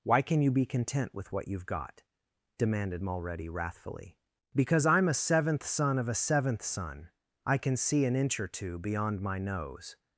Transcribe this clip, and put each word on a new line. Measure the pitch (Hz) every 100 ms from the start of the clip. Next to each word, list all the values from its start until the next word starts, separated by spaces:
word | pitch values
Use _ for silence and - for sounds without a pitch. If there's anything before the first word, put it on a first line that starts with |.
"Why | 110 123
can | - 160
you | 143
be | 131
content | 127 127 117 139 123
with | 101 -
what | 95 -
you've | 95
got?" | 90 87 65 - _ _ _ _ _ -
demanded | 113 104 101 87
Mulready | 92 90 87 87 82
wrathfully. | 85 85 - - 78 90 _ _ _ _
"Because | 135 131 165 147
I'm | 175 180
a |
seventh | 143 - 160 156 151
son | - - 143 135
of | 117
a |
seventh | 113 - 147 135 113
son; | - - 82 71 80 _ _ _
I | - 135
can | 139 127
see | - 147
an | 131
inch | 131 135 -
or | 95
two | - 95 87
beyond | 101 104 107 101
my | 98 95
nose. | 98 95 71 65 - - _